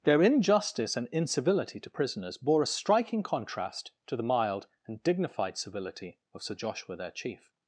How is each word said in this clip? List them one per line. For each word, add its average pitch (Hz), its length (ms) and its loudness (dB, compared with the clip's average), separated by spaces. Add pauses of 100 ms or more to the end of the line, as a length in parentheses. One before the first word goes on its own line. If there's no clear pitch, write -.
Their 151 200 8
injustice 202 720 4
and 120 140 -4
incivility 160 680 0
to - 100 -14
prisoners 101 500 -4
bore 151 240 4
a 127 60 0
striking 226 540 2
contrast - 720 -6 (160)
to - 80 -4
the 113 80 -2
mild 113 460 0 (180)
and 110 160 -10
dignified 160 560 0
civility 92 600 -10 (140)
of 90 80 -14
Sir - 140 -10
Joshua 98 400 -8
their 87 160 -10
chief. - 400 -10 (160)